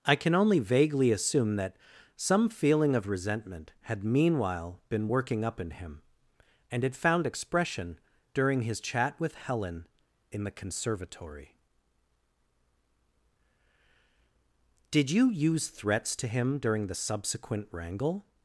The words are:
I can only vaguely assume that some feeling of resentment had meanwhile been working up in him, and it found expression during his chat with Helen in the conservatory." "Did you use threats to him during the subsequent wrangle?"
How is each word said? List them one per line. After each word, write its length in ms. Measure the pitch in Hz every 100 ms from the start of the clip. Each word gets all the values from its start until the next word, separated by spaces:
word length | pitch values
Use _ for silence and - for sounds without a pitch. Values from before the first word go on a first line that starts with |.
I 100 | -
can 180 | 147 165
only 260 | 175 214 180
vaguely 520 | 95 123 151 143 127
assume 460 | 104 - 147 110 104
that 200 | 95 _ - - -
some 340 | - - 196 226
feeling 460 | - 147 156 151
of 120 | 127 98
resentment 680 | 95 95 110 95 87 80 _
had 220 | - 110
meanwhile 760 | 107 127 165 160 98 90 85 92 _
been 200 | 110 107
working 360 | 127 127 110
up 160 | 113 -
in 120 | 85
him, 320 | - 85 73 _ _ _ _ _ _ _
and 140 | 123
it 120 | 127 131
found 300 | 170 170 143
expression 760 | - - 175 170 - 87 82 _ _ _
during 280 | 139 135 135
his 180 | 117 107
chat 400 | - 123 131 -
with 140 | 165
Helen 540 | - - 120 92 85 85 _ _ _ _
in 120 | 104
the 80 | 101
conservatory." 1040 | - 95 - 120 104 90 - 85 73 - _ _ _ _ _ _ _ _ _ _ _ _ _ _ _ _ _ _ _ _ _ _ _ _ _ _ _ _ _ _ _ _ _ _
"Did 180 | 156 135
you 200 | 190 262
use 380 | 185 156 160 -
threats 480 | - 104 107 - -
to 100 | 120
him 320 | 123 123 139
during 260 | 120 107 101
the 100 |
subsequent 720 | 95 - 107 - - - 107 104
wrangle?" 560 | 85 85 98 143 196 _ _